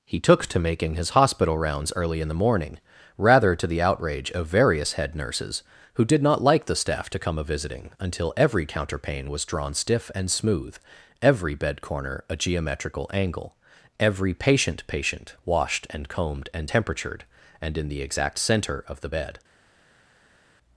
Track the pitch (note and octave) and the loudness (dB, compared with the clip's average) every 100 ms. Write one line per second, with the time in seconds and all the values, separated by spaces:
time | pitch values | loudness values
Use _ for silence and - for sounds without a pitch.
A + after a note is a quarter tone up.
0 | _ - - F3 - F#2 E2 E2 E2 D#2 | _ 0 6 6 4 0 0 0 -4 -2
1 | E2 C3+ C3+ - F2 D#2+ D#2 C#2+ D#2 F#2 | 2 4 4 4 0 2 -2 -2 -4 -2
2 | E2+ D#2+ D#2 D#2+ A2 G#2 D2+ - _ - | -2 -2 -2 0 2 2 -2 -12 _ -20
3 | - - G#2 C3 G2+ E2+ F2 E2 F2 - | -20 0 6 8 8 2 0 2 2 2
4 | E2 C#2 C#2 F2+ D#2+ F#2 C3 D#2+ D2 - | -2 -4 -4 -4 2 4 4 4 -2 -2
5 | C#2+ D#2+ A#1+ - G#1+ - _ _ - - | -4 -4 -6 -6 -6 -8 _ _ -8 0
6 | A2+ D3+ C#3+ D3 B2+ D#3 - E2+ - D2 | 4 4 4 4 4 4 2 -2 0 -4
7 | - F#2+ - D#2 D2+ D2+ D2 B1 - - | -4 -6 -4 -4 -2 -4 -4 -10 -14 -8
8 | F#2+ - E2 - D3+ G2 D2+ D#2+ D2 - | -8 -4 -4 2 2 2 -2 -6 -6 -8
9 | - C#2 C2+ D2 - D#2+ C#2+ C#2+ - A#2 | -6 -8 -6 -6 -4 -4 -4 -4 -2 -2
10 | - F#2+ F#2 - A2 F2+ - - _ - | -2 -6 -4 0 2 0 -2 -14 _ -20
11 | _ _ B2+ B2 E2+ D2 D2+ D2 - D2 | _ _ 4 4 -2 -2 -4 -4 -6 -6
12 | C2+ C2 - D#2+ F#2 E2+ D#2 C#2 - - | -6 -10 -8 -4 0 0 -2 -4 -6 -6
13 | - G2 F#2 E2+ - _ _ - _ - | -4 -2 -2 -4 -12 _ _ -20 _ 2
14 | G#2+ F#2+ F#2+ F2+ - C#3 - D#2 - D#2 | 2 4 0 2 4 4 2 -4 -6 -4
15 | - - - - - E2+ C2+ - - D2+ | -4 -6 -16 -12 0 0 0 -4 -6 -12
16 | C#2+ - D#2+ C#2+ - E2 D2+ A#2 G#2 - | -8 -4 -4 -4 -8 -8 0 0 0 -4
17 | - - - _ - _ D#2+ D#2 D2+ C#2+ | -8 -10 -16 _ -20 _ -6 -4 -4 -6
18 | C#2 - C#2+ - - A2 F#2+ C#2+ - C#2+ | -6 -2 -2 -2 0 2 0 -6 -8 -10
19 | C#2+ D#2+ C2+ - _ _ _ _ _ _ | -6 -6 -6 -12 _ _ _ _ _ _
20 | _ _ _ _ _ _ _ | _ _ _ _ _ _ _